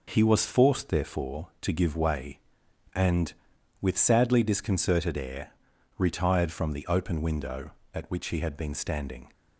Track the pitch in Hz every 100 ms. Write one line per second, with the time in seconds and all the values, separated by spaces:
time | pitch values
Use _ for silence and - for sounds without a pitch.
0 | - 107 110 107 - - 135 135 - 80
1 | 69 - 65 71 85 _ - 80 85 78
2 | 78 73 67 - _ _ _ _ _ 92
3 | 92 87 82 - _ _ _ _ 98 -
4 | - 117 120 123 107 101 - 95 - 85
5 | 82 73 65 67 - _ _ _ _ -
6 | 92 - 92 90 85 - 80 71 - 90
7 | - 80 80 78 65 65 71 - _ -
8 | - 90 - 82 80 71 76 71 - 76
9 | 69 64 - _ _